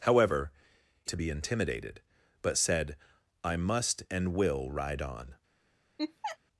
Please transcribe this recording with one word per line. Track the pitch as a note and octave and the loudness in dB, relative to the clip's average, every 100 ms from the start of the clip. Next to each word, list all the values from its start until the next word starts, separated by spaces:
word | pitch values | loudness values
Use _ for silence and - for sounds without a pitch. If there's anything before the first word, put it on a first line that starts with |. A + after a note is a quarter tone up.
However, | - A#2+ G#2 D2+ C#2+ _ _ _ _ _ | 6 6 6 2 -4 _ _ _ _ _
he | - | -8
to | |
be | F2 D#2+ | -4 -2
intimidated, | D2 - A#2 F2 A#1 - - _ _ _ _ | -4 -4 -2 0 -2 -8 -16 _ _ _ _
but | - - | 0 2
said, | - E2 D2 - - _ _ _ | 2 2 0 -8 -20 _ _ _
'I | E2+ E2+ | -4 0
must | F2+ A#2 A2+ - - | 0 0 0 -4 -4
and | F#2 F#2 | -2 0
will | F2 F#2 C2+ C2 | 2 2 2 -2
ride | C#2+ C#2+ C#2+ | -4 -4 -4
on. | C#2 A#1 B1 - _ _ _ _ _ - D#4 _ G#5+ D#5+ _ | -6 -8 -14 -18 _ _ _ _ _ -8 -8 _ -10 -10 _